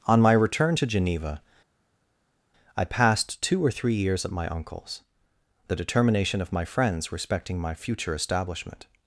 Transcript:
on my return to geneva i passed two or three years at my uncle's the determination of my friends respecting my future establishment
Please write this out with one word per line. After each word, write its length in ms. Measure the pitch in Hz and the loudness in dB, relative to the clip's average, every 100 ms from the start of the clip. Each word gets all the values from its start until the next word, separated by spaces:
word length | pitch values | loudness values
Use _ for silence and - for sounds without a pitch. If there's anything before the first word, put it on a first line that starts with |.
| - | 6
on 120 | 113 | 6
my 120 | 113 | 8
return 460 | 113 110 - 160 165 | 6 4 2 0 0
to 100 | 127 | 0
geneva 560 | 104 90 85 78 73 _ _ _ _ _ _ _ _ _ _ _ _ _ - | 0 0 -2 -4 -8 _ _ _ _ _ _ _ _ _ _ _ _ _ -4
i 80 | |
passed 560 | 90 - 117 110 - - | -4 4 4 4 -2 -6
two 240 | - 190 | -2 2
or 60 | 147 | 0
three 240 | - 120 | 0 0
years 300 | 110 95 92 | 0 0 0
at 80 | 98 | -2
my 160 | 92 82 | -4 -4
uncle's 560 | 82 80 85 - - _ _ _ _ _ _ - | -6 -8 -12 -12 -18 _ _ _ _ _ _ -6
the 80 | 90 | -4
determination 640 | 87 123 120 104 95 101 | 0 2 4 2 0 -2
of 120 | 90 | -4
my 120 | 87 | -4
friends 480 | 85 - 123 82 - | -4 -2 0 -2 -6
respecting 460 | 85 - 95 - 90 | -10 -4 -6 -4 -6
my 160 | 82 | -4
future 400 | 82 - 113 - | -6 -6 -6 -4
establishment 760 | 78 - 92 92 85 - - - _ | -6 -2 -4 -4 -8 -12 -16 -20 _